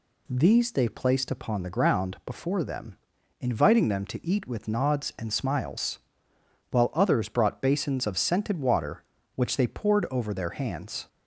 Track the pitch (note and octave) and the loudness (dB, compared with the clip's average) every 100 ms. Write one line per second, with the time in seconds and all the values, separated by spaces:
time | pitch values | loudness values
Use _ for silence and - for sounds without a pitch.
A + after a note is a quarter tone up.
0 | _ _ - B2+ E3 A#3 A#3 - A#2+ - | _ _ -6 2 6 6 4 0 0 0
1 | B2+ C3 - C3 - G#2 F2+ G2+ D#3 G#2+ | 0 0 -2 -6 -4 -4 -2 0 2 2
2 | F#2 - - - - G3 A2+ B1 C#2+ - | -2 -6 -10 -8 -4 -2 -2 -6 -8 -16
3 | _ _ _ _ B2 A2+ D3+ A#3 C3+ G2 | _ _ _ _ -4 4 4 6 2 0
4 | G2 - E3 G3 - A#2 - A2 C#3+ D3 | -4 -6 -2 -4 -2 -6 -2 0 0 0
5 | - - A2+ - C3 C#3 D2+ - - - | -4 -8 -6 -4 -2 -2 -4 -6 -8 -10
6 | _ _ _ _ _ _ _ A#2+ A#2+ D3+ | _ _ _ _ _ _ _ 2 2 2
7 | G3 B2+ G#2 - A2 - C3+ C#3+ - C3+ | 2 2 2 2 2 2 0 0 0 -2
8 | G#2+ F#2+ - F#3 G#3+ F3 C3 F#2+ D2+ - | -2 -2 -2 -2 0 -2 2 2 0 -8
9 | _ _ _ - B2 - B2 - G#3 G#3 | _ _ _ -2 -2 0 -2 0 0 2
10 | F3+ B2+ G#2+ F#2+ F2 - B2+ D#2+ G2+ - | 0 -2 -2 -4 -4 -4 -6 -6 -8 -12
11 | - _ | -14 _